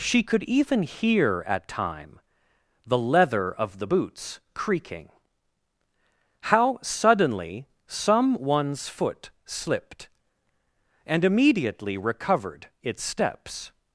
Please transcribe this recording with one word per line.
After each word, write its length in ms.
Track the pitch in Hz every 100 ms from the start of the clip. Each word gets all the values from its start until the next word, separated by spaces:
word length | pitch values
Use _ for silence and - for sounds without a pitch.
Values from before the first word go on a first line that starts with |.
She 220 | - 240
could 180 | 208 220
even 380 | - 254 285 247
hear 600 | 160 - 220 220 127 90
at 240 | 85 95 -
time 540 | - 92 78 76 - _ _ _ _ _ _ -
the 100 | 123
leather 560 | 117 165 170 113 92
of 280 | - 107 95
the 60 | 101
boots 540 | 185 107 - - - _
creaking, 540 | - - 180 - 85 73 _ _ _ _ _ _ _ _ _ _ _ _ _
how 360 | - 220 247 254
suddenly 840 | - - 220 220 156 101 82 101 139 _ _
some 460 | - - 220 262
one's 560 | 247 135 147 143 143 -
foot 400 | - 139 - - _ -
slipped 640 | - - 117 _ - - _ _ _ _ _ _ _ _ _ -
and 180 | 165
immediately 720 | 185 208 285 214 117 - 101 98
recovered 720 | 104 - - 175 98 73 - _
its 200 | 123 -
steps. 680 | - - 165 - - - - _ _